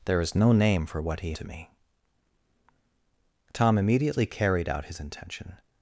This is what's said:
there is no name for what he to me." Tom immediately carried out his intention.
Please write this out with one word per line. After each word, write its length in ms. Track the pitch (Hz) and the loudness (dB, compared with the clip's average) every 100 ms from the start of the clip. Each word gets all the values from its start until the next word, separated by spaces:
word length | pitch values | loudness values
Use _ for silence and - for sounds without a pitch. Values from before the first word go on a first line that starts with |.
there 160 | - 90 | 0 0
is 140 | 80 | 0
no 160 | 98 113 | 4 6
name 340 | 110 107 95 | 6 4 2
for 160 | 80 80 | -2 -6
what 180 | 80 80 | -6 -6
he 140 | 85 | -6
to 140 | 78 - | -8 -10
me." 240 | 82 82 _ _ _ _ _ _ _ _ _ _ _ _ _ _ _ _ _ _ | -14 -18 _ _ _ _ _ _ _ _ _ _ _ _ _ _ _ _ _ _
Tom 260 | - 117 107 | 0 4 4
immediately 480 | 101 127 147 139 117 | 4 2 2 0 -2
carried 400 | - 101 92 82 | 0 0 2 -2
out 200 | 71 71 | -6 -8
his 120 | - | -12
intention. 580 | 73 - 82 - 87 90 _ _ | -12 -12 -14 -14 -16 -18 _ _